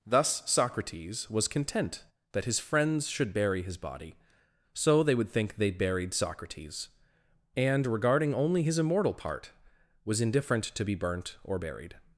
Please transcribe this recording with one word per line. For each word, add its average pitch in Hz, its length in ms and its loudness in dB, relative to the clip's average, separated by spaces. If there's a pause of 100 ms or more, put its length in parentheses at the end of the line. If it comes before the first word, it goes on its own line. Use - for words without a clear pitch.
Thus 127 440 2
Socrates 110 800 -2
was 107 180 2
content 143 580 -2 (260)
that 98 140 -2
his 117 140 0
friends 151 480 0
should 107 260 -2
bury 98 280 0
his 87 160 -8
body, 78 380 -12 (580)
so 156 300 4
they 147 120 4
would 110 140 2
think 107 260 0
they 104 160 2
buried 92 420 -2
Socrates; - 760 -6 (680)
and, 135 300 2
regarding 127 480 2
only 160 300 2
his 160 160 0
immortal 160 340 2
part, - 380 -8 (520)
was 107 180 0
indifferent 117 420 2
to - 220 -4
be 101 100 0
burnt 87 500 -4
or 95 140 -4
buried. 82 400 -8 (200)